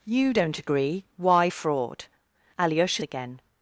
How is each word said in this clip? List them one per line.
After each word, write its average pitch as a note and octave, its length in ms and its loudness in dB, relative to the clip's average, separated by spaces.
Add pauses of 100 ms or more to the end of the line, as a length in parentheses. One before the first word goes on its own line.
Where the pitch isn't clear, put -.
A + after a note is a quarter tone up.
You C4 280 2
don't E3 240 2
agree?" C#3+ 480 -2 (100)
"Why F3 320 4
'fraud'?" D3 600 -4 (520)
Alyosha E3 460 0
again. B2+ 380 -10 (200)